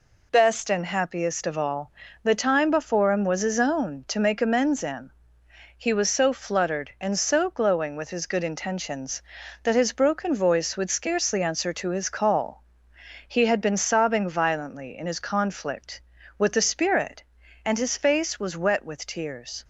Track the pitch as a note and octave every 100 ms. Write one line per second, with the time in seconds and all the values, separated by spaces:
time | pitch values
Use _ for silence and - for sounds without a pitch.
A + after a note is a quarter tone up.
0 | _ _ _ A#3 A3+ A3 - F#3+ F3 F#3+
1 | F3+ F3 E3+ E3 E3+ D#3 D3 C#3+ D3+ -
2 | - - A3 G#3+ C4 C4+ D#4 D4+ - A3
3 | G3+ G3+ F#3+ F#3 G#3+ A3 B3+ E4 G3 C#3
4 | - G#3+ G#3+ G#3 A3+ A#3 C#4 D4 D3+ C3
5 | D3+ _ _ _ _ - - _ A#3 G#3
6 | G3+ - C4 B3+ - G3 E3+ D3+ C#3 -
7 | F#3+ G3 - D4+ F#4 - G#3+ F3 D3+ D3
8 | D#3 F3+ D#3 F#3 E3+ D#3 F#3+ F#3 - C#3
9 | C3 - - - - - A#3 A3+ A#3 -
10 | C#4 D#4 F#4 A#3+ F#3 E3+ E3 - F#3+ -
11 | E4 F4 - G3+ E3+ E3 F3 E3+ F3+ F#3
12 | F#3 - G#3+ E3+ - - _ _ _ -
13 | - - - A#3+ A3+ A3+ G3+ G3+ - A3+
14 | A3+ A3 F#3 E3 E3 D#3+ D3 C3+ C3+ -
15 | E3+ E3 - G3+ G3+ - D3+ B2+ - -
16 | _ _ - _ G3+ A3 G#3+ - F4 D#4+
17 | C#3 - _ _ - - A3 A3 B3 -
18 | C#4+ D4+ D#4+ - G3 E3 F#3 G3+ - D3+
19 | - F3 D#3 B2+ A#2+ -